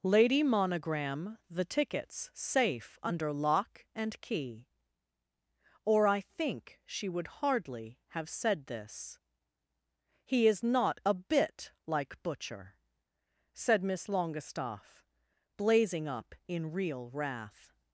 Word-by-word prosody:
Lady 225 +9 +7
Monogram 175 - 0
the 180 +1 -2
tickets 295 - -2
safe 210 - +1
under 155 -3 -1
lock 150 +8 +1
and 220 0 -4
key, 125 - -5 1.2
or 215 -1 +6
I 200 0 +4
think 315 - -5
she 200 -4 -4
would 175 -1 -4
hardly 135 - -2
have 160 -1 -6
said 200 - 0
this. 110 -3 -9 1.0
"He 240 -4 +5
is 215 0 +3
not 245 +1 +3
a 200 +1 +5
bit 240 +11 0
like - - -3
butcher," - - -7 0.8
said 220 -6 +3
Miss 190 -1 -2
Longestaffe, 155 - -4 0.5
blazing 205 -7 +4
up 125 -5 -7
in 165 -3 -4
real 150 -10 -3
wrath. 130 -7 -7
180 Hz, 110 wpm, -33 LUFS, 145-220 Hz, 1.2 s, Lady